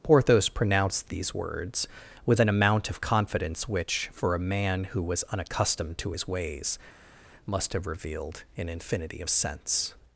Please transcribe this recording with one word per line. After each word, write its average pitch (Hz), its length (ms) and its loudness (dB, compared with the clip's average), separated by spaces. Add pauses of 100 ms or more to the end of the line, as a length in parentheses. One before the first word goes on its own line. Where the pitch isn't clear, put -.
Porthos 127 460 8
pronounced 98 600 0
these 87 240 -6
words 87 540 -6 (380)
with 117 140 6
an 110 100 6
amount 104 400 4
of - 120 -8
confidence 92 680 -2
which, - 460 -2
for 90 200 0
a 87 60 0
man 95 460 0
who 92 180 -2
was 87 280 -2
unaccustomed 85 680 -2
to 95 160 -6
his - 160 -6
ways, 82 500 -6 (680)
must 98 260 -2
have 95 140 -2
revealed 78 580 -8 (120)
an 85 120 -4
infinity 85 520 -6
of 85 100 -6
sense. - 680 -4 (200)